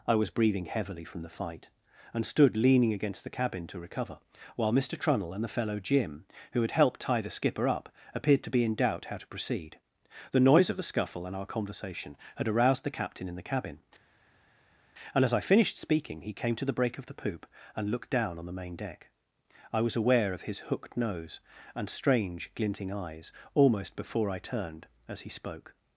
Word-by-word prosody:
I 115 - +5
was 110 -3 +2
breathing 105 -3 +2
heavily 100 -4 -5
from 85 - -10
the 80 - -10
fight, 80 0 -8 0.4
and 115 -1 -1
stood 140 -7 +6
leaning 125 -1 +6
against 100 -1 -5
the - - -8
cabin 95 -9 -3
to 90 - -9
recover, 85 - -6 0.4
while 110 -2 +1
Mister 135 +2 +1
Trunnell 95 -4 +1
and 105 +4 -3
the 115 - -5
fellow 105 -3 -1
Jim, 95 - 0 0.3
who 120 - +2
had 115 - 0
helped - - +4
tie - - +1
the - - -7
skipper - - 0
up, - - -1 0.3
appeared 140 -1 +4
to - - -6
be 125 -2 +3
in 110 -1 +1
doubt - - +1
how - - -6
to - - -15
proceed. 80 -1 -4 0.5
The 130 - +4
noise 145 +8 +8
of - - -2
the - - -3
scuffle 90 0 -2
and 90 +1 -7
our 95 0 -5
conversation 100 - -6 0.2
had - - -2
aroused 120 +4 +4
the - - -2
captain 95 - -6
in 90 - -8
the 90 - -10
cabin, - - -4 1.3
and 135 - +6
as 125 - +2
I 120 - +4
finished 210 +4 +5
speaking 150 - -1
he 105 - -7
came 115 +3 -1
to 135 - -3
the 135 - +1
break 125 -1 0
of 135 - -10
the 140 - -12
poop 90 -10 -6 0.3
and 105 -1 -2
looked 120 - -4
down 115 - 0
on 85 - -10
the 90 - -8
main 90 -1 -8
deck. - - -10 0.6
I 110 - +2
was 115 +1 +1
aware 115 -3 +4
of 90 - -7
his - - -6
hooked - - -6
nose 90 -10 -3 0.3
and - - -4
strange, 100 -10 +1
glinting 100 -3 -3
eyes 80 -6 -8 0.2
almost 115 - +5
before 110 -3 -1
I 95 - -4
turned, 80 -2 -6 0.2
as - - -5
he - - -11
spoke. - - -7
110 Hz, 210 wpm, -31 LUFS, 90-120 Hz, 1.3 s, noise